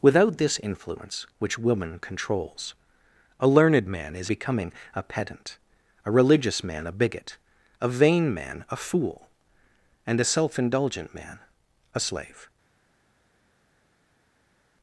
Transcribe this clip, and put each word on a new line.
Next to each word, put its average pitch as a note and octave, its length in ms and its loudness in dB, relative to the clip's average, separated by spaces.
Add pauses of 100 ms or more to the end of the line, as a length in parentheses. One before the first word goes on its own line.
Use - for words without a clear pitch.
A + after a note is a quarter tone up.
Without D#3+ 380 6
this D3+ 180 0
influence - 680 -10 (100)
which - 220 -4
woman F#2+ 400 0
controls, - 720 -6 (680)
"a B2+ 80 4
learned D3 380 6
man E2 300 -8
is F#2 160 -6
becoming G#2 440 -2 (220)
a - 80 -4
pedant, - 560 -10 (480)
a G#2+ 60 -2
religious B2+ 520 4
man E2 220 -8
a E2+ 60 -8
bigot, G2+ 460 -4 (440)
a A#2+ 60 -2
vain D3+ 440 2
man D2 380 -10
a - 60 -6
fool, - 560 -4 (760)
and A#2 140 -2
a A#2+ 120 0
self D#3+ 280 -2
indulgent B2 560 -2
man - 240 -18 (560)
a B2 40 -2
slave." - 520 -8 (2250)